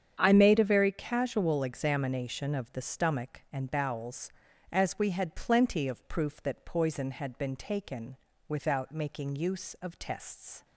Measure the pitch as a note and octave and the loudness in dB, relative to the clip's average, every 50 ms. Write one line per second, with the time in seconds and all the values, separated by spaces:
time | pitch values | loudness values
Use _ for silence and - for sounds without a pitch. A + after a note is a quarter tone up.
0 | _ _ _ - E3+ G3 G3+ G3+ G3+ G#3 G#3 A3 G#3+ G3 G#3 G3+ G3 G3 F#3+ - | _ _ _ 2 6 8 10 10 10 10 8 6 6 4 4 4 4 2 0 -4
1 | - - A#3+ A#3+ B3+ A#3+ - A3 F#3 E3 D3+ C#3+ C3+ B2+ B2 - - D3+ C#3+ C#3+ | -8 -4 -2 -2 -2 0 0 0 0 2 2 0 0 -2 -4 -2 -2 0 0 0
2 | C#3 C3 C3 B2+ B2 A#2+ - - C#3+ C#3 D3 C3+ A#2 - - C3 - - - - | 0 -2 -2 -4 -4 -6 -6 -6 -4 -2 -2 -4 -4 -6 -8 -10 -8 -8 -4 0
3 | F3 E3 D3+ B2+ A#2+ - - - _ _ - C3+ C3+ B2+ - C#3+ C#3 C3+ A#2+ A2+ | 0 0 0 -2 -6 -8 -14 -20 _ _ -8 -8 -6 -2 -2 -2 -2 -2 -4 -6
4 | A2+ A#2+ B2 - - - - _ _ _ _ _ _ - - F#3 F#3+ F3+ - - | -8 -10 -10 -12 -16 -18 -20 _ _ _ _ _ _ -4 0 0 0 0 0 -2
5 | G#3 G#3 F3 F#3 F#3+ D#3+ _ - - - A#3 A#3+ B3+ - - E3 C#3 C3 B2 _ | -2 0 0 -2 -4 -4 _ -10 0 2 4 4 4 2 2 -2 -2 -2 -4 _
6 | _ _ - F3 D3+ D3 - - _ C#3 B2 _ _ - - E3+ E3 D#3+ D3+ - | _ _ -2 -2 -2 -2 -4 -6 _ -6 -6 _ _ -6 -2 0 0 0 0 -4
7 | C3+ C3 B2 - D3+ C3 A#2+ _ C#3+ C3+ C3+ - - - G#3 G3+ - - C3+ A#2 | -6 -6 -6 -6 -8 -8 -6 _ -6 -6 -4 -8 -6 -6 -6 -6 -4 -8 -10 -10
8 | A2+ A#2+ C3 _ _ _ _ _ _ - D3+ C#3+ - D#3 C#3+ C3+ C3 - C#3+ D#3 | -10 -12 -14 _ _ _ _ _ _ -6 -6 -2 0 0 0 0 -2 -6 -6 -6
9 | D3+ C#3+ - - C#3+ C#3 C#3 C#3 D#3+ F3+ F#3+ F3+ - - - _ - F3 - _ | -6 -4 -6 -6 -6 -6 -4 -2 -2 -4 -4 -4 -8 -14 -14 _ -10 -12 -10 _
10 | - - C3 - - - - - - - - - _ _ _ | -8 -8 -8 -8 -10 -16 -18 -18 -18 -18 -20 -20 _ _ _